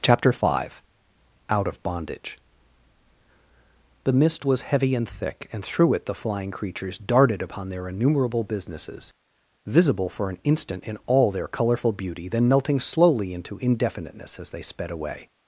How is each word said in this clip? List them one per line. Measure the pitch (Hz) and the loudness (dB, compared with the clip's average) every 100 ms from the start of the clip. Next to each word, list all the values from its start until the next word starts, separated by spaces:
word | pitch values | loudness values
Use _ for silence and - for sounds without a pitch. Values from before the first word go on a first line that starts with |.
CHAPTER | - 120 135 | 6 6 4
five | - 92 65 65 - _ _ _ _ _ _ - | 2 0 0 -4 -12 _ _ _ _ _ _ -2
Out | 104 95 | 0 0
of | - | -4
Bondage | 95 87 76 - - - _ _ _ _ _ _ _ _ _ _ _ _ _ _ _ _ | -6 -6 -6 -10 -12 -18 _ _ _ _ _ _ _ _ _ _ _ _ _ _ _ _
The | 135 | 2
mist | 127 156 - | 4 4 4
was | 139 131 - | 2 0 2
heavy | 135 135 | 0 2
and | 123 117 | 0 -4
thick, | - 85 - - | -4 -8 -6 -10
and | 107 | -10
through | - - 170 | -6 2 4
it | 95 | 2
the | - | -2
flying | 98 113 101 98 | -6 -4 -4 -4
creatures | - 98 - 95 - | -6 -6 -6 -8 -8
darted | 101 120 135 95 | 2 4 4 2
upon | 92 - 95 | -4 -6 -8
their | 92 90 | -6 -6
innumerable | 95 127 147 127 117 | 0 2 2 0 -2
businesses, | 107 104 87 80 - - - _ _ _ _ _ | -2 -4 -4 -4 -6 -6 -16 _ _ _ _ _
visible | - 131 170 101 92 | 2 4 4 2 -2
for | - 98 | -2 -4
an | 95 | -2
instant | 147 151 - 95 - | 0 0 0 -6 -6
in | 107 | -10
all | - 131 113 | 2 4 4
their | 92 80 | 2 -4
colorful | - 117 120 117 | 0 0 2 0
beauty, | 101 92 82 90 | 0 -6 -6 -4
then | 117 120 | 2 4
melting | 135 135 139 | 4 2 0
slowly | - - 175 127 95 | 0 4 4 4 -2
into | 90 87 98 | -6 -8 -4
indefiniteness | 123 117 113 - 78 - - - | 0 2 0 -2 -10 -10 -10 -10
as | 87 | -10
they | 82 | -6
sped | - - 85 | -6 -4 -8
away. | 82 76 - - _ | -6 -8 -8 -16 _